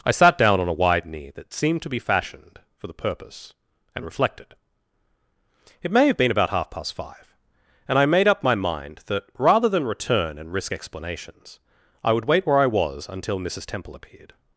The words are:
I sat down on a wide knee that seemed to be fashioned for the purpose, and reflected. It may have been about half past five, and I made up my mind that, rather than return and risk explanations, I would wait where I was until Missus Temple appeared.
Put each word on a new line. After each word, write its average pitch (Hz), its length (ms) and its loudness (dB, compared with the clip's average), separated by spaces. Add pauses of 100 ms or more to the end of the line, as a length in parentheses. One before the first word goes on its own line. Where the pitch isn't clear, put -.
I - 80 2
sat 175 240 6
down 104 240 4
on 90 80 0
a 85 60 -2
wide 87 320 2
knee 78 300 -12
that - 180 -16
seemed 156 300 -2
to 151 60 -12
be 123 100 -4
fashioned - 600 -4 (180)
for - 100 -12
the 82 60 -14
purpose, - 600 -10 (420)
and - 80 -8
reflected. - 520 -4 (1300)
It 170 80 -4
may 247 160 6
have 247 100 2
been 127 140 2
about 98 180 2
half 90 220 -2
past - 240 -10
five, - 400 -14 (520)
and 131 120 2
I 143 80 4
made 180 200 4
up 202 140 2
my 127 140 2
mind 78 500 -6
that, 101 200 -4 (120)
rather 208 320 4
than 180 160 0
return 95 540 -2
and 80 120 -12
risk 95 220 -4
explanations, - 880 -12 (460)
I 113 80 2
would 113 140 0
wait 170 200 2
where 139 140 4
I 139 60 4
was 85 420 -2
until 95 320 -6
Missus 90 260 -8
Temple - 300 -10
appeared. - 380 -20 (220)